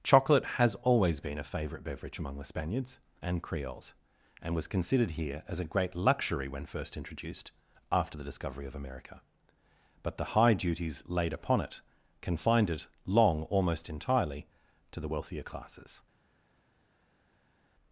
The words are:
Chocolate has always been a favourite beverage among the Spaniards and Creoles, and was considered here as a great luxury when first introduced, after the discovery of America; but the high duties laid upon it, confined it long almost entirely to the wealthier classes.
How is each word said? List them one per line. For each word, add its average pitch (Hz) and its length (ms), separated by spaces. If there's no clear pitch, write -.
Chocolate 135 420
has 120 180
always 98 440
been 73 180
a 76 60
favourite 78 400
beverage 73 340
among 69 220
the 69 60
Spaniards 95 540
and 87 220
Creoles, - 500
and 85 140
was 80 120
considered 101 440
here 76 360
as 85 120
a 90 60
great 92 280
luxury 87 540
when 69 180
first - 320
introduced, - 540
after 90 260
the 73 80
discovery 69 420
of 67 120
America; 67 440
but 80 140
the - 220
high 117 140
duties 87 560
laid 85 240
upon 120 260
it, - 220
confined 104 500
it 78 160
long 92 420
almost 92 400
entirely 78 580
to - 80
the 76 80
wealthier 76 340
classes. - 580